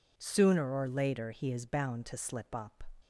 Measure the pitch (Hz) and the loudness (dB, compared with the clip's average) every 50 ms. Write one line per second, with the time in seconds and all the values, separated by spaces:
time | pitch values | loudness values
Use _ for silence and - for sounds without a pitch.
0 | _ _ _ _ - - - - 196 190 185 170 143 131 135 135 135 131 127 139 | _ _ _ _ -10 -2 4 6 8 8 8 4 2 0 0 -2 -2 -2 0 0
1 | 139 139 131 120 113 113 110 - 147 131 123 120 120 117 - 147 143 131 120 117 | 0 0 0 -2 -6 -8 -6 -4 -4 -4 -4 -4 -4 -2 -2 0 0 0 -2 -4
2 | 117 - - - - - - 117 107 _ - 120 107 104 _ _ - - - - | -6 -8 -8 -8 -6 -6 -6 -6 -6 _ -8 -8 -8 -10 _ _ -10 -10 -10 -12
3 | - | -18